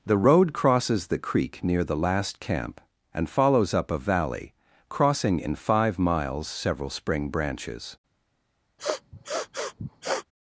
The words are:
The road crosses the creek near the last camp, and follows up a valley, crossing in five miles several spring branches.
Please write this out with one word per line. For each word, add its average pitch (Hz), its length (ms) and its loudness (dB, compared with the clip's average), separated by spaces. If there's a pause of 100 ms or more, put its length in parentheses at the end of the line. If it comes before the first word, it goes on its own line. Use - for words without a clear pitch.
The 104 140 4
road 151 340 6
crosses 123 560 2
the 76 120 -2
creek - 440 -2
near 87 200 2
the 76 120 -2
last 92 440 -2
camp, 64 420 -6 (320)
and - 160 -2
follows 135 420 2
up 87 200 -2
a 80 80 -2
valley, 73 560 -2 (340)
crossing 139 500 2
in 71 160 -4
five 110 440 0
miles 80 480 0
several 69 420 -4
spring 73 400 -4
branches. 67 680 -6 (2500)